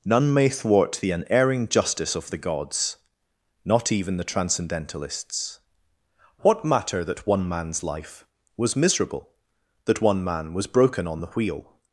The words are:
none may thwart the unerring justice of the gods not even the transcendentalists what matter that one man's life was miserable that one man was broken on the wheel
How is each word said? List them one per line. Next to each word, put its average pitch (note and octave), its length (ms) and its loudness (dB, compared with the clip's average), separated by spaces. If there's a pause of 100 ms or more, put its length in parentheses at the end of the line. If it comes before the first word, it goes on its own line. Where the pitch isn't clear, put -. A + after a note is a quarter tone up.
none C3 300 4
may C#3 160 4
thwart G#2 520 4
the F#2+ 100 0
unerring B2 560 0
justice - 480 0
of E2 160 -6
the F#2 60 -6
gods D2+ 600 -4 (640)
not A2+ 280 2
even F#2+ 260 -2
the F2 60 -4
transcendentalists D#2+ 1400 -6 (800)
what G#3 260 4
matter A#2 400 0
that - 220 -6
one G2 200 2
man's E2+ 360 -6
life D#2+ 420 -8 (320)
was A#2 180 -2
miserable - 540 0 (560)
that - 160 2
one G2+ 220 4
man D#2+ 300 -4
was F#2+ 120 -2
broken B2+ 420 2
on D#2+ 140 -6
the E2+ 80 -6
wheel - 500 -6 (140)